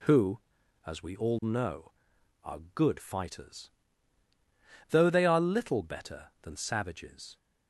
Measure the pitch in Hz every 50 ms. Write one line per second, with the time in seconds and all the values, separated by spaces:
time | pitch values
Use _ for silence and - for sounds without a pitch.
0 | - - 151 131 101 92 104 - _ _ _ _ _ _ _ _ _ - 82 -
1 | - 82 95 - 110 117 117 113 110 110 110 120 127 98 71 76 80 - _ _
2 | _ _ _ _ _ _ _ _ _ 76 73 78 82 87 _ - 156 139 - -
3 | - - - 95 92 82 - - 69 - - - - - _ _ _ _ _ _
4 | _ _ _ _ _ _ _ _ _ _ _ _ _ _ - - - _ - 160
5 | 170 175 170 180 180 175 165 165 170 175 190 233 233 - 143 107 85 80 - -
6 | - - 78 71 71 - _ _ _ 82 76 - - - 120 107 104 90 80 -
7 | - 69 - - - - - _ _ _ _ _ _